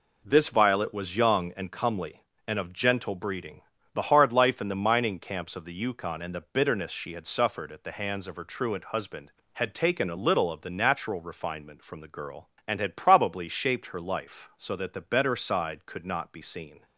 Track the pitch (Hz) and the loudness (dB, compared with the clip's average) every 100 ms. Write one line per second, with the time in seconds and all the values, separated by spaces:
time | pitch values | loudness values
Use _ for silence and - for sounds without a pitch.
0 | _ _ 101 147 147 110 104 98 104 101 | _ _ 4 4 6 4 6 4 0 -4
1 | 92 98 117 101 87 98 95 - 120 104 | -4 4 4 4 0 -6 -10 -2 -2 -2
2 | 82 - _ _ - 104 87 90 123 127 | -6 -10 _ _ -4 -4 -4 2 2 2
3 | 110 92 104 95 80 76 _ _ _ - | -2 -4 -4 -6 -8 -18 _ _ _ -4
4 | - 147 135 123 127 120 101 95 104 117 | 4 6 8 6 4 4 -2 0 2 2
5 | 117 92 - 95 85 92 82 87 120 117 | 2 -4 -6 -6 -6 -10 -10 -6 -6 -4
6 | 90 82 87 87 - 131 143 110 82 - | -6 -6 -6 -8 -4 0 2 0 -2 -8
7 | 85 85 80 - 120 - 76 78 - - | -8 -8 -4 0 0 0 -12 -10 -12 -6
8 | 101 101 92 87 85 - 120 98 - 113 | -4 -4 -6 -10 -12 -4 -2 -2 -4 -6
9 | 101 78 69 _ _ - 117 - 170 175 | -6 -12 -14 _ _ -6 -4 0 0 0
10 | 95 85 120 175 90 78 90 90 120 143 | -4 0 2 2 2 -2 -8 0 2 2
11 | - 92 82 - 85 78 76 76 - 82 | -2 -6 -8 -6 -6 -6 -12 -18 -16 -14
12 | 78 - 71 69 _ _ - 104 101 - | -12 -10 -10 -10 _ _ -8 -4 -4 0
13 | - 185 104 90 85 - 131 123 - 90 | 6 8 6 0 -8 -4 -2 -2 -6 -8
14 | 87 87 69 - - _ - 92 92 95 | -4 -4 -4 -20 -20 _ -6 -4 -4 -8
15 | - 120 139 120 - 95 80 80 - 90 | 0 2 2 0 0 0 0 -6 -10 -10
16 | 87 87 78 82 - 87 78 71 _ | -4 -6 -6 -12 -10 -10 -12 -18 _